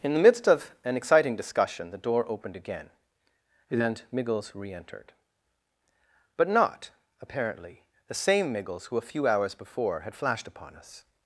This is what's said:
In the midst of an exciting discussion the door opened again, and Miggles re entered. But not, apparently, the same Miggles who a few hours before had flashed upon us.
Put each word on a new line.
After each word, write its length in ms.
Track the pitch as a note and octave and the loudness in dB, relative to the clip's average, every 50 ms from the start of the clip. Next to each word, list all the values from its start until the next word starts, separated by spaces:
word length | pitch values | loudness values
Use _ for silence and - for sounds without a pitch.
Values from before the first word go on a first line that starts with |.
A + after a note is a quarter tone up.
| - | -2
In 120 | C#3+ D3 | 0 2
the 40 | D#3 | 8
midst 280 | F3+ A#3 A#3+ - - | 8 8 8 8 4
of 260 | G#3 E3+ C#3+ - - - _ _ | 4 4 4 2 -14 -20 _ _
an 140 | B2 B2+ | -4 -4
exciting 380 | B2+ - - D#3+ D#3 D3 C3+ A#2 | -4 4 6 6 6 6 4 -4
discussion 560 | G2+ G2+ - - - G2 - - - E2+ E2+ | -4 -6 -2 0 0 0 0 0 -12 -12 -12
the 60 | F#2 | -12
door 280 | F#2+ - A#2+ A#2 A#2+ A#2 | -8 -4 0 0 0 0
opened 280 | - A2 G#2 - G2+ F2+ | -2 -6 -8 -8 -12 -14
again, 340 | F#2+ F2 - F#2+ D#2+ D2 - _ _ _ _ _ _ _ _ _ _ _ _ _ _ _ _ | -12 -10 -10 -10 -10 -12 -16 _ _ _ _ _ _ _ _ _ _ _ _ _ _ _ _
and 320 | C3+ A#2 A#2 A2+ A2 G#2+ - _ | 0 0 2 0 -2 -4 -10 _
Miggles 440 | - B2+ B2 A#2 A2+ G#2 G2+ - - | -6 -6 -2 -2 -2 -4 -4 -8 -14
re 180 | G2+ G2+ G2+ F#2 | -12 -12 -10 -12
entered. 400 | F2 D#2+ - - G#1 - - _ _ _ _ _ _ _ _ _ _ _ _ _ _ _ _ _ _ _ _ _ _ _ _ _ | -12 -14 -14 -18 -18 -18 -20 _ _ _ _ _ _ _ _ _ _ _ _ _ _ _ _ _ _ _ _ _ _ _ _ _
But 120 | - E3+ F3+ | 0 2 4
not, 400 | G#3 A#3 G#3+ - - - - - _ _ _ _ _ _ | 4 4 2 2 0 -10 -20 -20 _ _ _ _ _ _
apparently, 640 | - - - C3+ A#2+ A2 - E2+ E2+ E2+ - - _ _ _ _ _ | -18 -10 -6 -4 -4 -4 -6 -8 -14 -18 -18 -20 _ _ _ _ _
the 80 | _ C#3+ | _ -8
same 360 | - - - G3 D4+ - C#3+ | -2 2 2 2 4 2 0
Miggles 360 | A#2 G2+ F#2+ F#2+ F2+ F2+ - | -4 -4 -6 -6 -10 -10 -10
who 100 | - B2 | -4 -4
a 40 | A#2 | -4
few 260 | - - - D3+ C#3+ | -4 -4 -6 0 2
hours 260 | B2 G#2+ G2+ G2+ G2 - | 2 2 2 0 -2 -4
before 460 | - G2+ - - - A#2+ G2+ E2+ D#2 | -10 -18 -12 -6 -4 -2 -2 -2 -4
had 160 | D#2+ G#2+ - | -8 -10 -10
flashed 320 | - D3 C3 A#2 - - | -4 -2 -2 -2 -2 -6
upon 280 | - _ - E2 C#2+ D2 | -14 _ -16 -18 -18 -20
us. 300 | - - - - - _ _ _ _ _ | -20 -20 -20 -20 -20 _ _ _ _ _